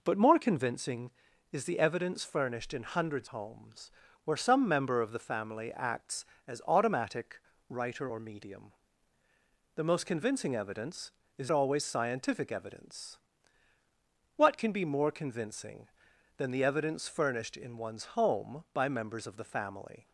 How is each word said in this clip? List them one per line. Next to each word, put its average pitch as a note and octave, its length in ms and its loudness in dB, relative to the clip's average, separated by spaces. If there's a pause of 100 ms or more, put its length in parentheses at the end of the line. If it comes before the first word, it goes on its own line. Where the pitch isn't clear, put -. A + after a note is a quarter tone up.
But F#3 140 2
more C#4 220 10
convincing B2 720 0 (400)
is C#3+ 140 -6
the F3 140 -2
evidence E3+ 440 2
furnished B2 500 -2
in B2 100 -6
hundreds D#3 460 -2
homes A2 640 -12 (340)
where D3+ 120 0
some C4 300 6
member C3+ 340 4
of A2 120 -2
the A#2 60 -4
family A2 560 -6
acts - 500 -4 (220)
as A#2+ 200 -10
automatic D#3 720 2 (300)
writer B2 400 -4
or A2+ 120 -6
medium. G#2 520 -14 (1040)
The D#3+ 80 -2
most E3+ 240 4
convincing F#3 480 0
evidence G#2+ 560 -6 (260)
is C3 140 -4
always C#3+ 340 4
scientific B2+ 680 -2
evidence. - 680 -10 (1200)
What D4 200 8
can A3 160 0
be F#3+ 120 0
more D3 260 2
convincing A2 760 -8 (500)
than C3 140 -2
the C3 140 2
evidence D3+ 440 0
furnished C3 480 -2
in B2 220 -12
one's A2+ 260 -8
home C3 680 0
by C#3 160 2
members A2+ 380 -4
of G2+ 100 -10
the G#2+ 80 -10
family? G2 580 -8 (100)